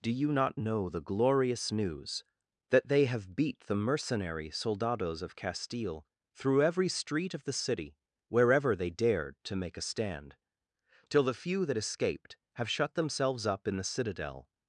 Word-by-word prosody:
Do 115 - -1
you 145 +5 +1
not 135 -2 +2
know 110 -4 -1
the 85 -1 -5
glorious 125 - +2
news, 90 -10 -3 0.5
that 130 - +6
they 140 0 +6
have 110 -8 -4
beat 150 - 0
the 105 - -3
mercenary 100 - -1
soldados 110 -4 -2
of - - -9
Castile 105 -10 -5 0.3
through 135 +1 +4
every 180 +4 +4
street 170 +2 -1
of 165 -4 -7
the 140 - -4
city 75 - -2 0.3
wherever 125 +4 +6
they 90 -2 -3
dared 85 -6 +1
to 100 - -5
make 90 -3 -5
a - - -9
stand, 70 -1 -4 0.7
till 145 -1 +5
the 130 0 +1
few 180 - -1
that - - -1
escaped 110 -1 -2 0.2
have 120 -3 -4
shut 145 +3 +1
themselves 135 -7 0
up 100 -1 -1
in 95 - 0
the 95 - -4
citadel? 75 - -4
115 Hz, 165 wpm, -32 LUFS, 95-135 Hz, 0.7 s, that